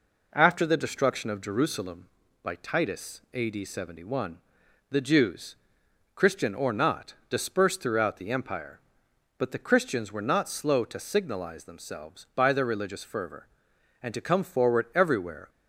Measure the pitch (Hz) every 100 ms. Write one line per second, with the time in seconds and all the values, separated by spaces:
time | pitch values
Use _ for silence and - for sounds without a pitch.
0 | _ _ _ 147 170 170 165 160 135 -
1 | 131 - 117 104 104 101 156 - 92 87
2 | 90 _ _ _ 87 87 - 165 131 85
3 | - - _ 127 113 104 95 - 87 82
4 | 90 135 95 85 _ _ _ _ _ 139
5 | 127 156 110 82 - - _ _ _ _
6 | _ - 196 - 123 101 135 107 151 -
7 | - - _ 127 - - 190 - 131 110
8 | 107 - 92 131 - 90 71 76 _ _
9 | _ _ _ _ 131 135 - 247 247 123
10 | 101 104 107 185 165 - 147 135 110 98
11 | - 208 175 98 85 80 - 85 - 82
12 | 78 - - - 131 139 123 104 101 95
13 | - 113 85 73 - _ _ _ _ _
14 | 120 113 - 185 170 131 123 117 - 175
15 | 180 117 87 76 92 _